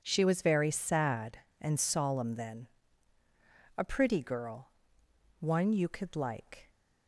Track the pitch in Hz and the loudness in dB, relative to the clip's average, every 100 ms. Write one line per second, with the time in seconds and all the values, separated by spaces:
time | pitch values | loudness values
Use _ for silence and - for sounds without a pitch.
0 | - - 185 180 170 151 151 - - 160 | -2 2 4 4 4 4 2 0 0 2
1 | 151 117 110 - _ _ 151 147 - 165 | 2 0 -6 -14 _ _ -2 0 0 0
2 | 139 135 117 113 113 113 117 _ _ _ | 0 0 -2 -4 -8 -10 -16 _ _ _
3 | _ _ _ _ _ - - - 190 - | _ _ _ _ _ -20 -14 -8 -4 2
4 | 262 190 123 123 117 113 - _ _ _ | 2 2 -2 -6 -6 -12 -16 _ _ _
5 | _ _ _ _ 156 160 196 214 170 - | _ _ _ _ -2 0 2 2 0 -4
6 | 185 156 127 107 _ - - _ _ _ | -8 -4 -4 -6 _ -20 -20 _ _ _